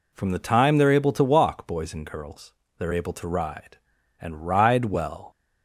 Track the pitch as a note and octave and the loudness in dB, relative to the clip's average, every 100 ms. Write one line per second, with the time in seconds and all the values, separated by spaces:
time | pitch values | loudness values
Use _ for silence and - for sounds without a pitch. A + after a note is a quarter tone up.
0 | _ - G2 F2+ - A#2 C#3 D3+ C#3 C#3+ | _ -8 -4 -4 2 4 4 4 4 4
1 | C#3+ - C3+ D3+ G#2 - - E2+ D#2 D#2+ | 0 0 4 4 2 -2 -8 -6 -6 -10
2 | D2+ D#2 D2 - - _ _ _ E2+ F2 | -10 -12 -12 -16 -20 _ _ _ -4 -4
3 | E2+ E2 F2 E2+ D#2 D2 - _ _ _ | -4 -8 -4 -4 -4 -8 -18 _ _ _
4 | _ _ E2+ D#2 E2 F#2 A2 B2 A#2 F2 | _ _ -12 -10 0 4 6 4 0 -2
5 | D2+ D#2+ - _ _ _ | -4 -8 -18 _ _ _